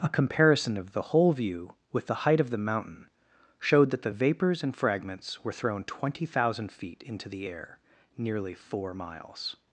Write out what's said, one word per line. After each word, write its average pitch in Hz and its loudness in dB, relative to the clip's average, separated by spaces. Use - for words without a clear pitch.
A 160 0
comparison 139 4
of 95 -10
the - -2
whole 170 6
view 92 -4
with 120 -2
the - -2
height 156 6
of 135 0
the 120 -2
mountain, 104 -4
showed 143 6
that 127 -2
the 117 -2
vapors 156 2
and 135 -2
fragments 98 -4
were 110 -2
thrown 101 -4
twenty - -6
thousand 117 -2
feet - -12
into 110 -10
the 98 -8
air 85 -12
nearly 107 -4
four 95 -8
miles. 85 -12